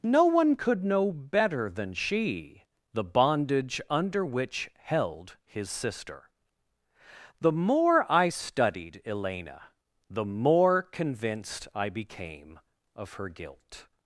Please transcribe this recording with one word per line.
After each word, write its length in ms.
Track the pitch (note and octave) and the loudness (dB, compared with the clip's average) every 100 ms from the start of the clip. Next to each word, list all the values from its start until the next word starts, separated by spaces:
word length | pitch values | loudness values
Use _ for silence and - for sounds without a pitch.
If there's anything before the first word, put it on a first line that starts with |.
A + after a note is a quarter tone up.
No 220 | A3+ C#4 | 4 6
one 300 | F4 E4+ D#4 | 6 6 4
could 280 | C#4+ C4+ A3 | 4 2 0
know 280 | G3 G3 G3 | 2 2 2
better 580 | D#3 C3+ G3+ A3 C#3+ G#2+ | -2 -2 0 2 0 -4
than 240 | F2+ G2 | -4 -6
she 680 | F2+ - G#3 G#3+ F#2 D2 - _ _ _ | -4 -2 -2 -2 -4 -10 -20 _ _ _
the 100 | A2 | -4
bondage 760 | F#2 B2 C3+ D3+ C#3 C#3 C3 - - | 0 4 4 4 2 0 0 -8 -2
under 360 | D3 F#3+ G3+ | -2 0 -2
which 420 | E3+ B2 C3 - - | -2 -2 -4 -6 -10
held 640 | _ - D#3 G2 D#2 F2+ - | _ -2 0 0 -4 -16 -20
his 240 | _ G#2+ G2 | _ -8 -8
sister. 600 | - A#2+ - - C#2+ - _ _ _ _ _ _ _ - - - _ | -4 -6 -6 -14 -16 -20 _ _ _ _ _ _ _ -20 -20 -20 _
The 120 | E3 | 2
more 600 | D#3+ F#3 D4 E4+ E4 - | 2 2 4 4 4 4
I 180 | D#3+ F3+ | 4 2
studied 720 | - - - A2+ F#2 E2+ F#2+ | -2 -6 2 2 0 -12 -12
Elena, 560 | - G#2 G2 F#2 E2+ C#2+ - _ _ _ _ | -6 -4 -4 -6 -10 -16 -20 _ _ _ _
the 160 | G2+ | -4
more 560 | G#2 G2+ C3 E3 F#3 F#3 | -4 0 4 6 4 2
convinced 840 | F3+ - D#3 A#2 A2+ A2 G2+ - - | -2 -6 -6 -4 -4 -4 -8 -12 -10
I 140 | G#2 G2+ | -6 -4
became 680 | G2 G#2+ - E2+ D2+ D2+ D#2+ _ _ _ | -6 -10 -12 -12 -14 -18 -20 _ _ _
of 180 | - G2+ | -14 -14
her 160 | - G2 | -10 -10
guilt. 580 | E2 D#2 C#2 _ - - _ | -10 -14 -16 _ -20 -20 _